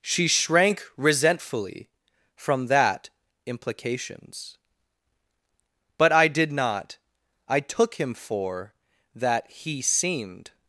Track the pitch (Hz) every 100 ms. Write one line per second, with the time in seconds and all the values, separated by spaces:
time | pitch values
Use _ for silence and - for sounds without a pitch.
0 | - - 165 - - 165 196 196 - -
1 | 147 143 156 175 - 120 95 - - _
2 | _ _ _ _ - 135 123 139 117 95
3 | - _ _ _ - 120 - - 120 127
4 | - - - - - - _ _ _ _
5 | _ _ _ _ _ _ _ _ _ -
6 | 160 160 160 151 156 143 123 101 - -
7 | _ _ _ _ - 139 143 - 226 -
8 | 139 113 - 104 95 90 101 _ _ _
9 | _ 117 123 117 - - 156 143 - -
10 | 175 160 98 90 - _